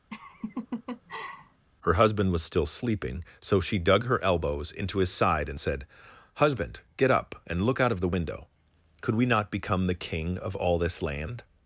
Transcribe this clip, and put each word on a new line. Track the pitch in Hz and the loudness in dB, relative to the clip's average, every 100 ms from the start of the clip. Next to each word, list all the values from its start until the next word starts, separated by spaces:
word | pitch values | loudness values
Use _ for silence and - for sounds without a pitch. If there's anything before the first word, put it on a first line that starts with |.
| _ - - - 220 - 220 233 - 247 _ - - - - _ _ _ | _ -18 -18 -12 -8 -8 -8 -8 -8 -12 _ -12 -12 -14 -20 _ _ _
Her | - | 0
husband | 87 110 104 95 | 4 4 4 0
was | 85 | 2
still | - 90 73 | 0 0 0
sleeping, | - 120 104 64 73 - - | -2 -2 -2 -4 -8 -12 -12
so | - 98 | 0 2
she | 78 92 | 2 0
dug | 87 98 | 4 4
her | 120 123 | 4 0
elbows | 92 85 76 73 - | 2 2 0 -4 -6
into | - 92 98 | -6 -4 0
his | 90 | 4
side | - 101 80 73 | 4 4 2 -2
and | 71 | -4
said: | - 71 - - - - - - | -2 -4 -8 -20 -20 -20 -20 2
'Husband, | 151 127 64 - - - | 2 2 -6 -10 -18 0
get | 131 | 2
up | 113 - - - | 2 0 -18 -6
and | 85 107 | 0 0
look | 135 | 2
out | 123 | 0
of | 95 | 2
the | 90 | 0
window. | 90 80 - - _ _ _ _ _ | 0 -4 -8 -16 _ _ _ _ _
Could | - | -2
we | 110 123 | 0 2
not | 110 107 | 2 0
become | 101 - 92 | -6 -2 0
the | 90 | 0
king | 90 - 85 82 90 | -2 -4 -4 -2 -4
of | - | -6
all | 95 90 85 | -2 2 2
this | 85 - | 2 0
land? | 85 71 76 120 - _ | -4 -4 -6 -10 -14 _